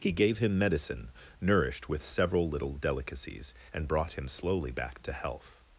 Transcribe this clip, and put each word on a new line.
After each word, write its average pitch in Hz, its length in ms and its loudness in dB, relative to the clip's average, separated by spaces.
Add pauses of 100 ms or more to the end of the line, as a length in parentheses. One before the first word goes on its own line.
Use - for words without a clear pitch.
He 98 100 2
gave 104 280 4
him 104 180 4
medicine, 80 540 0 (280)
nourished 87 480 2
with 76 140 -2
several 87 480 2
little 69 260 -2
delicacies, 67 760 -4 (200)
and 78 120 -2
brought 78 320 0
him 69 120 -6
slowly 87 420 -2
back - 300 -6
to - 100 -6
health. - 500 -8 (160)